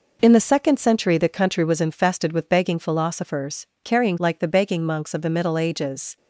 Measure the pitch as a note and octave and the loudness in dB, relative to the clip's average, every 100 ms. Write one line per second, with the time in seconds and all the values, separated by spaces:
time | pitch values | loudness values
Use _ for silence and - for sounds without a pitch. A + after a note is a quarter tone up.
0 | _ _ A#3 A#3 - C#4 - C#4 A#3+ A3+ | _ _ 6 6 4 0 2 2 2 0
1 | G3 E3 E3 - F#3+ - D#3+ D#3+ D#3+ - | 2 2 0 0 -2 0 0 0 -2 0
2 | F3+ F3 E3 E3 - F3+ F#3 E3+ - D#3+ | -2 0 -4 -4 0 0 0 -4 -2 -2
3 | E3 - E3+ D3 C#3 - - _ - A#3 | -2 -6 -6 -6 -6 -10 -16 _ -2 0
4 | A#3 F3 E3+ E3 E3 F#3+ G3+ F3 E3 D#3 | 0 0 -2 -2 0 0 0 -2 -2 -4
5 | D3+ D#3 D#3+ E3+ E3+ D#3+ E3 E3 C#3+ C3+ | -4 -4 -2 -2 -2 -2 -2 -4 -6 -6
6 | - - | -12 -16